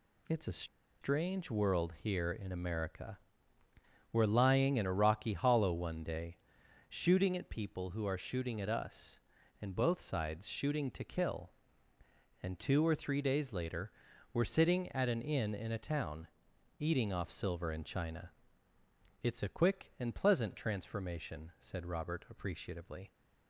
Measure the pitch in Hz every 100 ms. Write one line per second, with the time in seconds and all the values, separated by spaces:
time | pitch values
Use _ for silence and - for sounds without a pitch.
0 | _ _ - 160 - - - _ _ _
1 | - 147 175 190 - 110 101 90 85 82
2 | 110 95 85 101 95 90 90 82 80 -
3 | - 101 _ _ _ _ _ - _ _
4 | _ 117 107 113 131 135 135 131 95 92
5 | 104 107 117 90 127 120 98 85 87 80
6 | 80 80 85 - _ _ - - _ -
7 | 170 185 190 180 175 - 101 - 92 98
8 | 101 92 - 127 123 110 101 117 - -
9 | - - _ _ _ _ 101 95 131 180
10 | - 85 78 80 - - 139 147 139 -
11 | - - 160 82 85 _ _ _ _ _
12 | - _ _ _ 92 92 - 139 160 151
13 | - 139 135 143 139 92 82 85 101 _
14 | - - - 120 117 - 160 180 180 131
15 | 127 117 127 147 107 107 113 113 - 151
16 | 90 78 85 _ _ _ _ _ 151 143
17 | 107 90 85 - 101 87 85 80 78 92
18 | 82 80 - _ _ _ _ _ _ _
19 | - _ 123 - - - 180 - - -
20 | 120 - 196 160 110 - 113 101 - 104
21 | 92 85 - 78 80 - - 90 85 85
22 | 82 87 - - 101 82 - 85 - 80
23 | 95 _ _ _